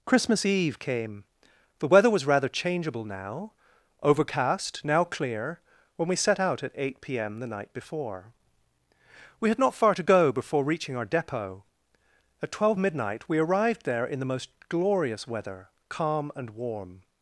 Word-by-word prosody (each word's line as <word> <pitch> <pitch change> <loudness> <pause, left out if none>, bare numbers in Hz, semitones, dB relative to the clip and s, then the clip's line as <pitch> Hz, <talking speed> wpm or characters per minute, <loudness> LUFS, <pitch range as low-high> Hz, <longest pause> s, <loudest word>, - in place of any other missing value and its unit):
Christmas 235 -5 +4
Eve 190 -6 +1
came; 115 -6 -5 0.5
the - - -1
weather 200 +6 +9
was 200 -10 +1
rather 140 -2 +4
changeable 165 -8 -3
now 100 - -10 0.5
overcast, 145 +2 +1
now 150 +3 +4
clear 155 -1 -5 0.4
when 165 +1 -2
we 185 - +2
set 200 +2 +3
out 185 -6 0
at 135 - -5
eight 135 -1 -5
P 130 -5 -5
M 105 0 -6
the 130 - -7
night 105 -3 -9
before. 115 - -9 1.1
We 220 - +2
had 225 - +1
not 260 - +4
far 220 -3 +5
to 185 0 -5
go 185 -2 +7
before 145 -3 -1
reaching 155 -3 -3
our 120 - -4
depot. 115 - -4 0.8
At - - -6
twelve 215 -1 +2
midnight 140 - -2
we 160 -2 +1
arrived 195 +8 +2
there 120 +1 -1
in 140 0 -6
the - - -3
most 130 -1 -5 0.2
glorious 175 - 0
weather, 100 -5 -9 0.2
calm 155 -3 -2
and 125 -5 -9
warm. 105 -5 -9
145 Hz, 165 wpm, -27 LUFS, 115-180 Hz, 1.1 s, weather